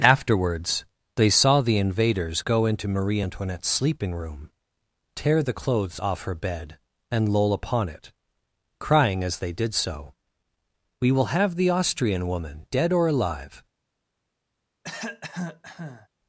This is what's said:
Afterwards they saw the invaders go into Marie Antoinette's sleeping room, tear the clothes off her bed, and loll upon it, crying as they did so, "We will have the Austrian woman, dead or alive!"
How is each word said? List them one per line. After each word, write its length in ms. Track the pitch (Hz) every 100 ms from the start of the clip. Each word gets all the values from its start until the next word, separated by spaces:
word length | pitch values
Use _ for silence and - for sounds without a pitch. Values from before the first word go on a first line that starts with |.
Afterwards 800 | 120 135 - 104 90 82 85 - - _ _
they 140 | - 107
saw 320 | - 135 143
the 160 | 117 104
invaders 640 | 98 92 113 98 82 85
go 280 | - 117 113
into 200 | 107 101
Marie 340 | 98 98 104
Antoinette's 480 | 95 - 95 90 -
sleeping 460 | - 139 151 95
room, 380 | 85 80 73 71 _ _ _ _ _ _
tear 260 | - 143 160
the 160 | 139 -
clothes 420 | - 120 95 -
off 260 | 101 90
her 120 | -
bed, 420 | 82 92 85 76 - _ _ _
and 200 | 113 107
loll 240 | 104 104
upon 340 | 98 - 120 92
it, 240 | 78 - _ _ _ _ _ _ _
crying 460 | - 151 120 92
as 160 | 90 -
they 140 | 90
did 200 | 87 113
so, 400 | - - 76 76 _ _ _ _ _ _ _ _ _
"We 140 | 123
will 140 | 135 107
have 280 | 151 196
the 140 | 170 180
Austrian 580 | 180 180 - 117 92 90
woman, 380 | 90 78 76 -
dead 200 | 127 165
or 160 | 180 165
alive!" 560 | 143 92 78 71 - _ _ _ _ _ _ _ _ _ _ _ _ - - 226 - - - 170 - - - 156 117 107 _